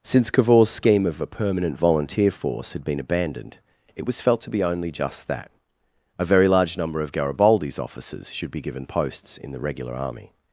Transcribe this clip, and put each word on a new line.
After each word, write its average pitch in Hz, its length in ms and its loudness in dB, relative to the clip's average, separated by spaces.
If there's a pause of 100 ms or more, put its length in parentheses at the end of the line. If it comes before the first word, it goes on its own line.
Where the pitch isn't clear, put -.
Since - 280 2
Cavour's 113 380 6
scheme 104 360 4
of 78 160 -2
a 73 60 -6
permanent 92 500 -2
volunteer 82 540 2
force 60 420 -6
had 71 100 -8
been 71 160 -2
abandoned, 69 600 -4 (360)
it - 100 -10
was 120 140 -4
felt 117 220 2
to - 80 -10
be 104 140 0
only 87 280 -2
just - 360 -6
that - 240 -8 (680)
a 87 60 0
very 95 240 6
large 92 280 2
number 80 220 -4
of 76 140 -6
Garibaldi's 76 680 2
officers 60 540 -10
should 76 180 -6
be 78 80 -6
given 67 260 -8
posts - 520 -4
in - 160 -12
the 65 60 -8
regular 64 360 -6
army. 62 380 -8 (200)